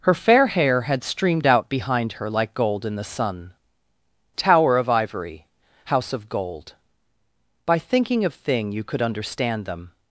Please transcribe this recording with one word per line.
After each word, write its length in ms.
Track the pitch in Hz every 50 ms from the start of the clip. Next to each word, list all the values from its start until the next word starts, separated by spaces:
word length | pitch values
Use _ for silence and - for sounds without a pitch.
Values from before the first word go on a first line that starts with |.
Her 120 | - 185 175
fair 320 | - - - 233 262 277
hair 340 | 226 - 185 151 135 127 127
had 220 | 117 139 143 131 -
streamed 420 | - - - 196 180 170 165 139
out 240 | 139 123 117 - _
behind 440 | 135 131 110 131 127 120 117 113 -
her 160 | - 104 107
like 240 | 107 110 113 107 _
gold 300 | - 120 107 104 104 110
in 100 | 107 104
the 80 | 101 104
sun. 500 | - - - 117 104 92 87 87 90 - _ _ _ _ _ _ _ _ _ _ _ _ _ _ _ _
Tower 420 | - - 196 180 165 160 139 123
of 120 | 127 123 120
Ivory. 580 | 120 113 110 104 - 98 87 87 78 76 _ _ _ _ _ _ _ _ _
House 260 | - 147 131 120 -
of 160 | - 117 107
Gold. 460 | 107 - 104 95 90 85 78 - - _ _ _ _ _ _ _ _ _ _ _ _ _ _ _ _ _ _ _
By 100 | - 170
thinking 480 | 165 - _ - 254 240 - 247 226 208
of 80 | 170 -
thing 380 | _ _ - 131 117 107 104
you 120 | 101 107 104
could 180 | - - 127
understand 640 | 117 117 110 107 104 - - - 127 117 113 107 98
them. 260 | 95 87 85 87 87 _ _ _ _